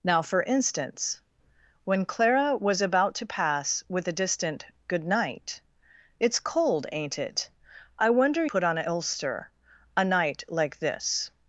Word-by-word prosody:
Now, 170 -3 +4
for 185 +3 +1
instance, 255 +6 -1 0.6
when 190 0 +1
Clara 260 +7 +3
was 200 -2 +1
about 195 0 +3
to 235 - -5
pass 145 -6 0
with 185 -1 -4
a - - +1
distant 175 -3 -2 0.2
'Good 175 -3 -2
night: 200 +7 -2 0.6
'It's 235 0 +4
cold, 320 - 0
ain't 150 -2 -4
it? - - -3 0.5
I 220 +1 +4
wonder 280 +7 +4
put 190 -10 0
on 165 -1 +2
a 160 - -2
ulster, 170 -1 -3 0.5
a 190 - +4
night 180 -6 +1
like 160 -4 -2
this. - - -1
185 Hz, 145 wpm, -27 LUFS, 165-230 Hz, 0.6 s, Now